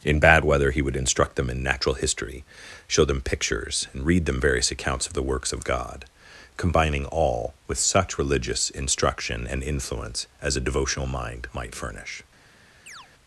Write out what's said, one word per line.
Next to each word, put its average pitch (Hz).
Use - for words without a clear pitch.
In 76
bad 78
weather 71
he 69
would 67
instruct 67
them 65
in 62
natural 65
history, 67
show -
them 69
pictures, -
and 65
read 85
them 65
various 65
accounts 67
of -
the 64
works 65
of 69
God, 64
combining 78
all 62
with 69
such -
religious 69
instruction 62
and 65
influence -
as 71
a 69
devotional 67
mind 60
might 64
furnish. -